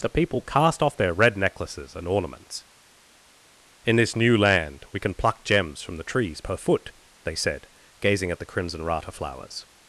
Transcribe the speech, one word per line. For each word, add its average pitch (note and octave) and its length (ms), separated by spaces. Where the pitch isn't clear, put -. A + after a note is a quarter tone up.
The B2+ 80
people D3+ 320
cast D#3+ 400
off D3 160
their F2+ 160
red G#2 240
necklaces F2 580
and E2+ 120
ornaments." F2+ 580
In A2+ 120
this A2+ 180
new A#2 200
land F2+ 560
we G2+ 80
can G2 140
pluck - 300
gems F#2 400
from E2+ 140
the D#2+ 140
trees G2+ 300
per F#2+ 160
foot - 380
they D#2+ 100
said, - 320
gazing F#2+ 320
at E2 80
the - 100
crimson E2 320
rata E2 300
flowers. - 540